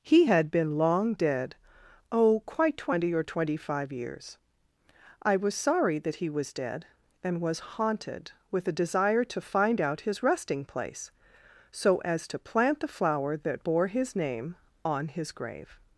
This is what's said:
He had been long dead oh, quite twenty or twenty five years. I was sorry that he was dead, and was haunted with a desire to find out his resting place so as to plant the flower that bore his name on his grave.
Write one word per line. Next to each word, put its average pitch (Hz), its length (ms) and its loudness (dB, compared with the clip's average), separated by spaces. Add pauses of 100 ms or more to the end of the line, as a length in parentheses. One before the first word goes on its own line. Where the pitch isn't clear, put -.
He 330 240 6
had 165 280 4
been 156 280 0
long 180 340 2
dead 139 420 -2 (560)
oh, 220 360 4
quite 320 300 2
twenty 175 360 0
or 160 100 0
twenty 156 340 -2
five 143 340 -6
years. - 480 -10 (840)
I 202 120 2
was 202 200 0
sorry 277 440 2
that 156 180 -2
he 170 120 -4
was 147 240 -4
dead, 131 340 -6 (360)
and 175 180 -2
was 165 360 -4
haunted - 540 -4 (200)
with 185 180 -2
a 160 100 -2
desire 202 460 2
to 196 160 -6
find 208 400 2
out 147 260 -2
his 202 160 -4
resting 165 420 0
place - 460 -8 (600)
so - 280 2
as 165 280 -4
to - 120 -8
plant 262 420 0
the 311 60 -2
flower 151 500 0
that 147 280 -4
bore 170 240 2
his 254 260 -4
name 147 400 -4 (300)
on 151 240 -2
his 160 240 -8
grave. 104 460 -12 (180)